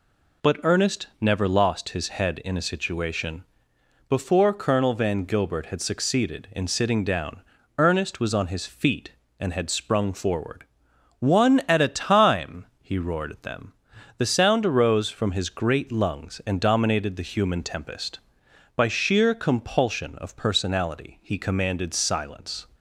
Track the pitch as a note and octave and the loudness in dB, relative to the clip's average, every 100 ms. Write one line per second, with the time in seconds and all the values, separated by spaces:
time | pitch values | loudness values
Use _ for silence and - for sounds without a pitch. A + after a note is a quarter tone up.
0 | _ _ _ _ D3 D3 E3 F3+ G3+ - | _ _ _ _ 0 2 2 4 2 -2
1 | - _ G#2+ G#2 G2 G2 G2 D#2+ - F#2 | -12 _ 2 2 4 4 4 2 -8 -6
2 | - - F#2 D#2 F#2+ F#2 - F2+ - E2+ | -6 -2 -4 -2 -4 -4 -4 -6 -6 -4
3 | E2 - E2 D#2+ - _ _ _ _ _ | -4 -4 -8 -10 -16 _ _ _ _ _
4 | _ C3+ - F3+ G#3 G3+ - C3 C3 A2+ | _ -2 2 4 4 2 0 2 2 2
5 | A2 G2+ F#2 G#2+ F#2 E2+ - F2+ - G#2 | 0 0 0 -2 0 -4 -6 -8 -6 -4
6 | - C3 G2+ D2+ - - F#2 - A#2 A2+ | -2 0 -2 -6 -10 -6 -4 -2 0 0
7 | G2 F2+ D2 - _ _ _ - D#3+ F#3 | 0 -2 -4 -12 _ _ _ 2 2 4
8 | F#3+ - A2+ G#2+ F#2 F#2 - - D3 G#2+ | -2 -4 0 0 -2 -6 -8 -2 0 0
9 | - _ _ _ F#2+ F#2 E2+ - - G#2+ | -10 _ _ _ -6 -4 -4 -6 0 0
10 | G2+ F#2 G2 E2+ - - - _ _ _ | 0 -2 -2 -2 -6 -16 -20 _ _ _
11 | _ _ B2+ F#3 B3 C4+ - E3 C#3+ - | _ _ 2 4 6 4 4 2 2 -2
12 | - G#3 G#3 G2 C#2 F2+ - _ _ F#2+ | 2 4 6 2 -4 -14 -18 _ _ -4
13 | F2 E2 D2+ - - G1+ - _ _ - | -2 -4 -6 -10 -12 -12 -14 _ _ -20
14 | - _ A#2+ - F#3+ A3+ G#3 B2+ A#2 G#2+ | -20 _ 0 2 2 2 2 4 4 4
15 | G#2+ - G#2+ F#2 F2 - A2+ C3+ - A2+ | 0 -2 -2 0 -4 -2 0 0 -2 0
16 | F#2+ C#2+ D#2 - - G2 G#2+ A2+ A2+ G#2+ | 0 -2 -12 -10 -4 0 2 2 2 0
17 | G2+ F#2 E2+ - F#2+ F2 - E2+ D2+ - | -2 -6 -6 -2 0 -2 -6 -10 -10 -12
18 | - - _ _ _ _ _ - A#2 - | -12 -14 _ _ _ _ _ 0 0 0
19 | - G3 A#3 A3+ - B2 - - A#2+ - | 2 4 4 2 0 0 0 2 2 -2
20 | D2+ - - - A2 G2 F#2+ F#2 E2+ D2 | -10 -10 -14 -4 -2 0 0 0 -2 -6
21 | - - - G2+ - F#2+ F#2+ F2+ F2 - | -16 -20 -8 -6 -2 0 0 -2 -4 -4
22 | - F2 C#2+ - - - - _ | -2 -2 -4 -14 -12 -14 -14 _